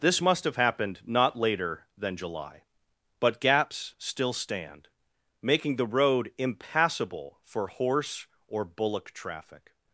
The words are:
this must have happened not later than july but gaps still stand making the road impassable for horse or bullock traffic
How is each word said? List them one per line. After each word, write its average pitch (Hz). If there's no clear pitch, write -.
this 180
must 180
have 156
happened 113
not 123
later 92
than 98
july 78
but 120
gaps -
still -
stand 78
making 143
the 123
road 127
impassable 123
for 101
horse 131
or 107
bullock 104
traffic 78